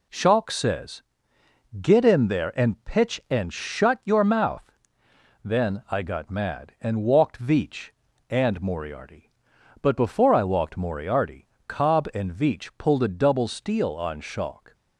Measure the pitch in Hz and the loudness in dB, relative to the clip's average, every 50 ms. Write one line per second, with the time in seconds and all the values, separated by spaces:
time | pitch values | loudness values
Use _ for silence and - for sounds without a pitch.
0 | _ _ - - - 180 202 226 - - - - - 117 87 67 - - - - | _ _ -10 2 4 4 4 4 2 -4 -6 -2 0 -2 -2 -2 -8 -14 -18 -20
1 | _ _ _ _ _ _ _ _ _ _ _ _ _ _ - 98 92 151 202 240 | _ _ _ _ _ _ _ _ _ _ _ _ _ _ -14 -6 4 4 4 6
2 | 240 240 202 147 117 95 101 90 80 87 - - 123 117 98 _ _ - - 208 | 6 6 6 6 4 2 0 -2 -2 -4 0 0 0 0 0 _ _ -2 0 0
3 | 233 - - - _ _ 139 117 95 85 - - - - - - 196 226 262 - | 0 0 -2 -14 _ _ -2 -2 -2 -4 -8 -10 -12 -10 -2 0 2 2 2 0
4 | _ 190 214 214 202 202 226 226 202 98 65 - _ _ _ _ _ _ _ _ | _ 0 2 2 4 2 2 2 0 -2 -4 -8 _ _ _ _ _ _ _ _
5 | _ _ _ _ _ _ _ _ - 101 110 123 120 101 98 98 - - 98 101 | _ _ _ _ _ _ _ _ -4 -2 0 0 2 0 -2 -6 -6 -4 -4 -4
6 | 95 82 92 80 76 - 90 104 104 92 73 64 71 - _ _ - 113 113 110 | -4 -4 -6 -6 -6 -6 -4 -4 -2 -4 -4 -8 -12 -20 _ _ -6 -4 -2 -2
7 | 104 117 131 151 156 - - - 120 123 156 139 - - - - - - _ _ | 0 4 4 4 4 2 -2 -10 -2 0 0 0 0 -2 -10 -18 -18 -18 _ _
8 | _ _ _ _ _ _ 117 123 131 120 104 87 92 95 90 80 76 76 71 67 | _ _ _ _ _ _ -2 0 0 0 -2 -2 -4 -4 -4 -6 -6 -10 -12 -14
9 | 67 - 82 - _ _ _ _ _ _ _ _ _ _ _ - - 143 123 - | -16 -20 -20 -20 _ _ _ _ _ _ _ _ _ _ _ -2 -2 0 2 2
10 | 123 113 - - 233 262 233 131 101 92 95 90 80 - - 87 90 85 80 73 | -2 -2 2 2 4 4 4 4 2 2 0 0 0 -2 -4 -6 -6 -6 -6 -6
11 | 73 90 117 135 127 - 65 65 _ _ _ _ _ - - - 143 151 160 156 | -4 -2 -2 -2 -2 -2 -6 -20 _ _ _ _ _ -16 -6 -2 0 2 2 0
12 | 143 - - 104 98 92 85 98 147 156 - - - - _ _ - 151 147 131 | -2 -4 -6 -6 -6 -6 -4 -2 -2 -2 -2 -4 -10 -20 _ _ 0 0 2 2
13 | 123 107 90 87 135 143 135 127 120 107 - - _ - 214 226 175 95 76 82 | 0 -2 0 2 2 2 2 2 -2 -4 -6 -10 _ -4 -2 -2 -2 -4 -4 -4
14 | 85 85 78 76 - - - - 90 71 - - _ - _ _ _ _ _ | -6 -6 -6 -8 -12 -10 -6 -6 -6 -6 -8 -14 _ -20 _ _ _ _ _